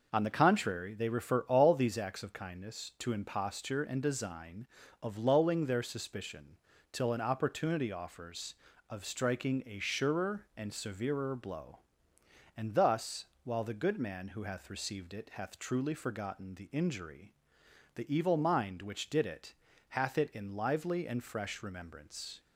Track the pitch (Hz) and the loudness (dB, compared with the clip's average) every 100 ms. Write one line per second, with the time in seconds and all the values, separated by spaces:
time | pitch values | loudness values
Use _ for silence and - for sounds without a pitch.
0 | _ 110 107 - 160 202 - 87 92 107 | _ 2 2 8 8 8 2 -2 -6 -2
1 | 113 117 - 127 - 131 151 156 123 104 | 0 0 2 2 6 8 10 8 4 2
2 | 98 - 101 - 95 90 101 - - _ | -4 -6 -12 -10 -10 -8 -10 -10 -12 _
3 | 123 107 101 104 98 - - 135 151 135 | -2 -2 -2 -2 -2 -4 -4 -2 0 0
4 | 147 135 104 82 82 90 131 - - - | 0 0 -4 -8 -10 -12 -14 -18 -20 -8
5 | 117 104 120 147 165 170 143 123 117 113 | -8 0 6 6 6 2 2 0 -2 -8
6 | - 104 - 78 71 87 _ - _ - | -6 -8 -8 -12 -18 -20 _ -20 _ -2
7 | 123 117 113 131 143 - 160 165 120 92 | 0 2 0 2 0 0 0 0 0 -2
8 | 87 - 85 - - - - - _ 107 | -8 -10 -12 -10 -12 -14 -20 -20 _ -10
9 | 92 - 127 123 135 131 120 101 - - | -8 0 2 2 0 -2 -2 -6 -4 2
10 | 135 160 190 208 - - 104 - 110 95 | 2 2 0 -4 -10 -8 -6 -4 -8 -2
11 | 123 143 135 131 101 82 65 - _ _ | -2 0 -2 -4 -6 -8 -8 -18 _ _
12 | _ _ _ - - - 110 110 180 113 | _ _ _ -20 -16 -6 2 6 6 6
13 | - - - _ 127 117 110 107 170 214 | 0 -10 -12 _ -4 -2 -2 0 0 0
14 | 110 92 92 101 104 92 - 98 - 98 | -2 -4 -8 -6 -6 -6 -8 -8 -6 -6
15 | 87 98 - - 95 - - 127 139 156 | -8 -10 -10 -10 -10 -10 -2 0 0 -2
16 | 127 107 98 - 95 92 101 143 175 110 | -4 -4 -6 -6 -10 -10 -6 0 0 0
17 | 82 71 101 _ _ _ - - - - | -8 -12 -18 _ _ _ -20 -20 -14 -10
18 | 117 147 170 160 160 165 98 92 101 98 | 0 2 4 4 4 2 0 -6 -8 -8
19 | - 151 107 78 - _ _ - _ - | 0 0 0 -6 -14 _ _ -20 _ -2
20 | 131 - 147 113 101 101 117 156 175 175 | 0 2 0 -2 -6 -2 0 0 0 -2
21 | 170 120 - 110 101 - 104 90 85 76 | -2 -4 -4 -6 -4 -6 -8 -10 -12 -14
22 | 73 - - - _ | -14 -12 -12 -12 _